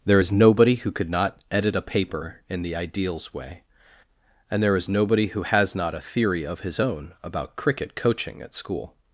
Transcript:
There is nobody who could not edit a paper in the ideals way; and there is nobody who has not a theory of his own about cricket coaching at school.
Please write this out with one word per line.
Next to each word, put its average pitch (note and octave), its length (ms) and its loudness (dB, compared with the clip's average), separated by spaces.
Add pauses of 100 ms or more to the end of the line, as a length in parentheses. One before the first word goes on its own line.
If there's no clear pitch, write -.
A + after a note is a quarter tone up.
There G2 140 6
is F#2+ 140 4
nobody A2+ 440 8
who G#2+ 160 -6
could E2+ 180 -4
not F2+ 280 -2 (140)
edit G2+ 240 0
a F2+ 60 0
paper E2 560 -4 (100)
in F2+ 140 -6
the E2+ 140 -6
ideals F2 580 -6
way; D2+ 300 -12 (840)
and G#2+ 140 0
there G2+ 120 4
is F2+ 120 -2
nobody G#2 400 2
who G2+ 160 -6
has G#2 320 2
not E2+ 180 -2
a D#2 60 -8
theory F#2 460 -2
of E2 160 -6
his F2+ 180 -6
own E2+ 420 -4
about E2+ 340 -8
cricket - 400 -4
coaching - 460 -2
at - 120 -16
school. - 400 -8 (200)